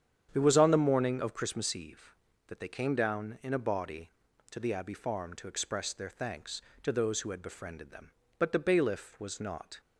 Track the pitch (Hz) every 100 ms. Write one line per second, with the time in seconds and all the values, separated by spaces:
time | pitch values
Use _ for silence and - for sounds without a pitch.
0 | _ _ _ 139 143 143 156 160 147 131
1 | 127 127 117 - 120 117 107 95 78 78
2 | - _ _ _ _ - 92 - 131 127
3 | 110 107 107 117 131 135 113 98 85 78
4 | 82 _ _ _ _ - 117 98 92 98
5 | 127 104 87 87 95 - - 101 - -
6 | 95 - 123 78 - - - - - 120
7 | 110 107 107 92 90 - 90 80 73 -
8 | 78 _ _ _ 170 170 165 180 127 98
9 | - - 101 - 107 82 - - _